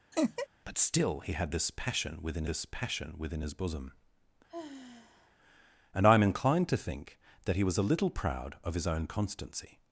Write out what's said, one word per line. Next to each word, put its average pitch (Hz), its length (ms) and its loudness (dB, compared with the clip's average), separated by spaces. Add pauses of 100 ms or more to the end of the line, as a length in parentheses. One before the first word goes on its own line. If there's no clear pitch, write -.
(640)
But - 140 -8
still 98 420 0
he 92 120 -6
had 78 180 -2
this 80 200 -2
passion 80 520 -6
within 80 220 -4
this - 200 -4
passion 78 540 -8
within 78 220 -4
his 73 140 -4
bosom, 78 380 -6 (2000)
and 98 120 6
I 110 80 12
am 110 80 8
inclined 139 460 4
to 127 80 2
think - 420 -8 (260)
that 90 120 0
he 101 60 2
was 92 140 4
a 104 60 4
little 160 280 2
proud 69 520 -4
of 85 120 -4
his 85 120 0
own 80 200 0
constancy. - 720 -6 (120)